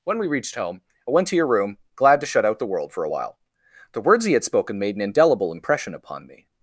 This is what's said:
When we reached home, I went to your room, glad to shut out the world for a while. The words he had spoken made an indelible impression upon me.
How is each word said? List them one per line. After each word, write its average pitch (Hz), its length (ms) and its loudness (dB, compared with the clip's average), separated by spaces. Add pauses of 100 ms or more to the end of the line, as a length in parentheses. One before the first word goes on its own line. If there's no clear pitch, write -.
When 208 140 -4
we 214 100 -4
reached 143 280 -4
home, 92 260 -8 (260)
I 120 40 -4
went 180 160 2
to - 80 -4
your 165 120 2
room, 101 300 0 (180)
glad 139 260 6
to 143 40 -6
shut 117 200 2
out 107 140 0
the 127 60 -4
world 95 260 -6
for 87 120 -6
a 78 60 -4
while. 67 300 -6 (560)
The - 80 -6
words 226 240 2
he 196 80 2
had 117 120 2
spoken 101 340 -2
made 101 160 -4
an 104 60 -8
indelible 101 520 2
impression 90 420 -4
upon 71 320 -16
me. - 220 -20 (140)